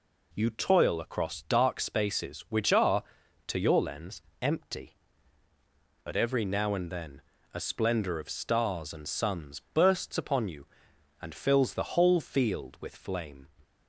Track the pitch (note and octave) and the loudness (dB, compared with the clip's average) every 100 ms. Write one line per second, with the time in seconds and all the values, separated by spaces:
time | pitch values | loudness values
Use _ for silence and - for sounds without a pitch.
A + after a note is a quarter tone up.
0 | _ _ _ - A2+ - - F#3+ B2 E2+ | _ _ _ -2 -2 0 4 6 6 2
1 | D#2+ - D#2+ - - A#2 B2+ - - A2 | -4 -2 -2 -4 0 2 2 0 -4 0
2 | G#2 - C#2+ D2+ - A2 - G#3 F3+ G2 | 0 -2 -6 -10 -2 0 4 4 4 2
3 | - _ _ _ - F#2+ G2+ E3+ E2+ C#2+ | -2 _ _ _ -6 0 2 2 0 -6
4 | E2+ - - _ B2+ D#3+ _ - C2 _ | -12 -14 -18 _ -2 -2 _ -12 -12 _
5 | _ _ _ _ _ _ _ _ _ _ | _ _ _ _ _ _ _ _ _ _
6 | - F2+ A#2 B2 G2+ G2+ G#2+ G2 F2 F2 | -4 -2 0 0 0 0 0 0 -2 -6
7 | D#2+ C#2 _ _ _ - - - A2+ A#2 | -8 -12 _ _ _ -8 -8 -2 0 2
8 | F#2+ E2 D2+ - - A#2 A2 F2 D#2 D#2 | 0 -4 -6 -10 -2 0 0 -2 -6 -10
9 | D2+ - G#2+ F2+ D2 C#2+ _ - F#3 F#3 | -8 -2 -2 -2 -6 -14 _ 4 4 4
10 | - - - C3+ G#2 D2 C#2 _ _ _ | -4 -6 -2 -2 -2 -6 -14 _ _ _
11 | _ _ E2 - - C#3 B2+ - F2 - | _ _ -12 -4 2 4 4 0 -2 2
12 | F3+ F3+ - C#3+ A#2+ E2+ C2+ - - - | 4 2 0 0 2 0 -6 -10 -12 -10
13 | - F#2 D#2 C2+ C2+ _ - _ | -6 -6 -6 -12 -20 _ -20 _